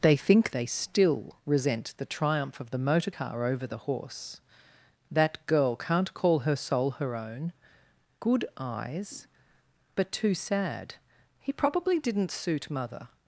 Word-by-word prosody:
They 155 -3 +8
think 205 +10 +6
they 120 -2 -2
still 170 +5 +2
resent 140 -5 +1
the 135 - -5
triumph 150 -1 -1
of 125 -4 -11
the 130 - -2
motor 155 +8 +2
car 120 -8 -5
over 130 +1 -1
the - - -7
horse. - - -6 0.7
That 155 0 +2
girl 140 -6 +4
can't 175 +6 0
call 170 -4 +4
her 150 +1 +1
soul 135 0 0
her 125 -2 -4
own. 115 +10 -7 0.7
Good 240 +2 +2
eyes, 130 - -7 0.7
but 190 0 0
too 215 -3 +2
sad. 200 +3 -3 0.4
He 275 - -3
probably 345 +5 +2
didn't 205 - -1
suit 150 -5 -3
mother." 130 -4 -6
150 Hz, 145 wpm, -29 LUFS, 130-190 Hz, 0.7 s, They